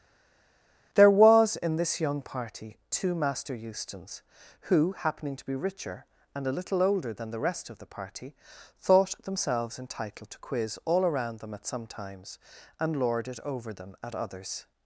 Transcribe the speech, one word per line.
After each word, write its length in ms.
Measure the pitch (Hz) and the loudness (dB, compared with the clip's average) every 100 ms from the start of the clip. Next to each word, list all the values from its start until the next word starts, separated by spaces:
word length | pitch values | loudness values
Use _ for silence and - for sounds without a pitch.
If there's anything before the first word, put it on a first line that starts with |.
| _ _ _ _ _ _ _ _ _ | _ _ _ _ _ _ _ _ _
There 160 | - 202 | 8 8
was 460 | 196 214 226 220 - | 12 10 10 6 0
in 200 | 170 160 | -2 0
this 240 | 170 - | -2 0
young 200 | 151 143 | -2 -2
party 560 | - 131 117 - 113 - _ | -6 -8 -8 -10 -14 -16 _
two 240 | - 185 | -4 -2
Master 400 | 175 143 135 - | 0 -2 -2 -8
Eustons, 680 | 120 113 107 - 95 87 - _ - - - - | -8 -8 -10 -10 -12 -14 -18 _ -20 -20 -20 2
who, 240 | 170 170 | 4 4
happening 440 | 196 160 - 147 135 | 0 -4 -4 -8 -8
to 80 | |
be 100 | - | -6
richer 500 | 135 185 - 101 101 - _ _ | -4 -4 -4 -10 -10 -14 _ _
and 120 | 185 135 | -6 -4
a 60 | |
little 300 | 143 180 185 | -4 -2 0
older 320 | 185 202 131 | 2 0 -4
than 160 | 107 113 | -6 -6
the 80 | 110 | -4
rest 320 | 151 180 - | -4 -4 -12
of 80 | 113 | -14
the 80 | 98 | -14
party, 500 | - 95 - 131 _ - - - _ | -10 -10 -10 -16 _ -20 -20 -20 _
thought 360 | - 185 190 - | 6 6 6 -6
themselves 560 | - 196 - 120 117 - | -8 -6 -2 -2 -2 -8
entitled 500 | 127 - 107 - 104 | -12 -8 -8 -8 -16
to 100 | - | -16
quiz 380 | - 127 113 - | -6 -4 -2 -4
all 220 | - 180 185 | 0 2 2
around 340 | 143 117 110 | 0 -4 -8
them 140 | 107 | -10
at 120 | 104 - | -10 -8
some 220 | 123 113 | -8 -8
times, 520 | - 98 95 92 - - - - _ | -10 -10 -10 -16 -20 -20 -20 -20 _
and 220 | 160 151 | -4 0
lord 300 | 123 117 117 | 0 0 -4
it 100 | 123 | -8
over 340 | 147 127 110 | -8 -8 -8
them 220 | 101 95 - | -10 -12 -12
at 100 | 120 | -8
others. 520 | 95 107 95 98 - - _ | -6 -6 -8 -10 -12 -14 _